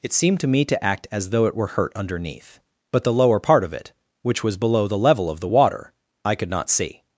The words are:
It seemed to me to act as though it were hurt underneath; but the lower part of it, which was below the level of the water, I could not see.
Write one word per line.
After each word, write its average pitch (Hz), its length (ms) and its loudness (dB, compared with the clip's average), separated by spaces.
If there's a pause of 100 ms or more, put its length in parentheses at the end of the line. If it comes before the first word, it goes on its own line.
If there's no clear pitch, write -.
It 123 100 -6
seemed 180 260 2
to 151 80 0
me 135 180 2
to - 180 -2
act 98 280 -2
as 98 180 -4
though 113 160 2
it 107 100 -2
were 107 120 -2
hurt - 280 -2
underneath; 87 640 -8 (320)
but 127 120 0
the 120 100 0
lower 120 260 4
part 139 240 4
of 82 100 -8
it, - 200 -12 (280)
which 120 220 -2
was 107 140 -2
below 113 300 2
the 101 100 -2
level 104 320 2
of 78 100 -8
the 90 80 -6
water, 113 480 2 (320)
I 104 100 0
could 98 140 -6
not 87 200 -4
see. - 340 -4 (140)